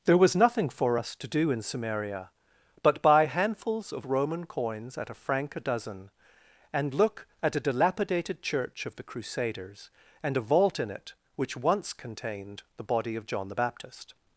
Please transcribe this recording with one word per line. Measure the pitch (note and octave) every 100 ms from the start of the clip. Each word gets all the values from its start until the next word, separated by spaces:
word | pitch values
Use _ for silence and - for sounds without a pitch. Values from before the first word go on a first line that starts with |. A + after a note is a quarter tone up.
There | - F3+
was | F#3
nothing | F3+ A#3 - D3+
for | - B2+
us | A#2+ - -
to | A#2+
do | D3+ D#3+
in | A#2
Samaria | - C#3 A2+ G#2+ G#2 G2 F#2 _ _ _ _ _
but | D3+ -
buy | D3+ D3+ D3+
handfuls | D#3 G#3 G#3+ - A3 -
of | C3+
Roman | B2+ C3 C#3+ E3+
coins | E3+ - A#2 A2 A#2+ -
at | A2+
a |
franc | A2+ - C3+ C#3+
a | -
dozen, | C3+ A#2+ A#2 F#2+ G2 _ _ _ _ _ _
and | D3 D3
look | C3+ G#3+ - - _
at | D#3
a | D3
dilapidated | C#3+ B2 C#3+ - G3 F3 E3 F#3
church | - C#3+ - -
of | -
the | -
Crusaders | - B2 - - A#2+ G#2+ F#2 G2+ - _ _ _
and | D3+ C3
a |
vault | A2 D3+ G3 -
in | A2+
it | G2 - - _
which | - C3+ B2+
once | C3+ G3+ -
contained | - B2 A2 A#2 G#2 G2 G2+ _ -
the |
body | A2 A#2 A2+
of | A2
John | G#2+ G#2 G2
the |
Baptist. | G2+ A#2+ - - - - - _